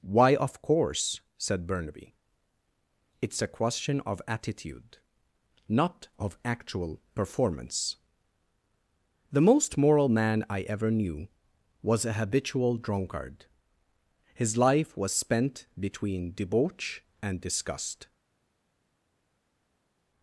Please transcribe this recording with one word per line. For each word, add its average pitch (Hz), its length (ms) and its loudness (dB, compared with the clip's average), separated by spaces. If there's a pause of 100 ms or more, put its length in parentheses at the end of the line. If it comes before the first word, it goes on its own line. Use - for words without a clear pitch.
"Why, 120 340 6
of - 260 -4
course," - 600 0 (160)
said 90 280 -2
Burnaby. 87 500 -6 (1080)
"It's - 200 -4
a 104 60 -2
question 139 540 -2
of 98 260 -6
attitude, - 720 -8 (720)
not 147 500 0
of 101 260 -4
actual 92 560 -6 (160)
performance. 92 840 -2 (1300)
The 139 100 4
most 247 360 6
moral 143 320 6
man 110 400 2
I 98 120 -2
ever 110 300 -2
knew 92 360 -2 (540)
was 110 220 2
a 117 100 -2
habitual 120 640 0
drunkard. 90 680 -6 (880)
His 113 240 -2
life 139 400 4
was 98 160 -2
spent - 540 -2 (120)
between 95 540 -4
debauch 107 680 -2 (180)
and 95 180 -4
disgust. - 720 -8 (2250)